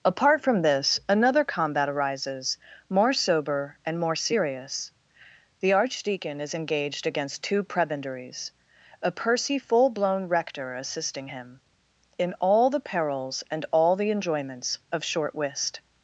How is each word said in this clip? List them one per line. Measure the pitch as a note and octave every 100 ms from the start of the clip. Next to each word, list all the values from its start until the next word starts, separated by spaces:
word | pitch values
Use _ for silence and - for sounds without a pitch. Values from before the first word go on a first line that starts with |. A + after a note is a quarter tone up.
Apart | F#3+ F3+ C#4+ D4+
from | C4+ G#3+
this | D#3+ C#3 D3 - -
another | G#3 B3 C4
combat | - - D#3 D3 C#3+
arises, | C#3+ C#3 C3+ C#3 C3+ C3 - - - _
more | F#3+ A#3
sober | C4+ - D#3+ D3 C#3+ C#3+ -
and | - E3+
more | E3
serious. | D#3+ - A3+ D#3 C3 C3+ - - _ _ _ - - _ _
The | F#3+
archdeacon | G3 B3+ - G#3 F#3+ D#3+ C#3+
is | D3
engaged | E3+ D3+ D3+ D3 C#3+
against | D#3+ D#3 C#3+ -
two | - G3+
prebendaries, | F#3+ F3+ D#3 D3 C3+ B2+ B2+ - - _ _ _ - -
a | F#3
pursy | - A3+ A#3+ - C#4
full | - A#3 C4
blown | G#3+ G3 F#3+ F#3
rector | E3+ D#3 - C3
assisting | B2+ C3+ - - C#3 C3+
him, | C3+ B2 C3 _ _ _ _ _ -
in | F3 -
all | F#3 G#3+ B3+
the | C#4
perils | - F#3 D3+ C#3 C3 - -
and | D#3 -
all | D#3+ E3 F#3
the | G#3
enjoyments | G#3 F3 D3+ C3+ B2+ - - _
of | E3
short | - F3 D3+ D3
whist. | C#3 C#3 - - _ _